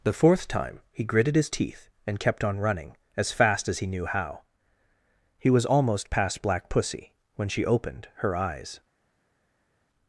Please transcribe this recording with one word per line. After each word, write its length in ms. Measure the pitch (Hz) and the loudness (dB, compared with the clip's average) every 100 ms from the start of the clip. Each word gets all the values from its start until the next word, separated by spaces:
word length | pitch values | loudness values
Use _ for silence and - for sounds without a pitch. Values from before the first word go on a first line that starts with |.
The 100 | - | -2
fourth 340 | - 160 185 - | 4 4 4 0
time 320 | 110 64 - _ | -4 -4 -12 _
he 120 | - | -8
gritted 320 | 110 110 135 | 0 2 2
his 160 | 156 151 | 2 0
teeth 400 | - 98 - - _ - | -2 -4 -4 -20 _ -8
and 140 | 101 | -2
kept 220 | 127 - | -2 0
on 160 | 104 98 | -4 0
running 380 | 107 92 71 - _ - | -2 -2 -8 -20 _ -4
as 160 | 101 | -4
fast 340 | - 113 101 - | 2 2 4 -2
as 120 | 92 | -4
he 60 | 95 | -4
knew 200 | 92 85 | -4 -4
how. 380 | 101 80 - _ _ _ _ _ _ _ _ _ _ | -4 -6 -12 _ _ _ _ _ _ _ _ _ _
He 120 | 131 | 4
was 160 | 123 113 | 4 4
almost 440 | 143 127 101 - | 2 2 0 -2
past 320 | - 95 - | -2 0 -2
Black 280 | 104 90 _ | -2 -2 _
Pussy 420 | 127 - - - _ _ - | -2 0 -10 -14 _ _ -6
when 140 | 101 | -4
she 160 | - 95 | -2 2
opened 420 | 117 - 65 - - | 0 0 -12 -18 -4
her 180 | 104 | -2
eyes. 440 | 87 95 69 - - _ _ _ _ _ _ _ _ _ _ _ _ | -2 -4 -6 -14 -18 _ _ _ _ _ _ _ _ _ _ _ _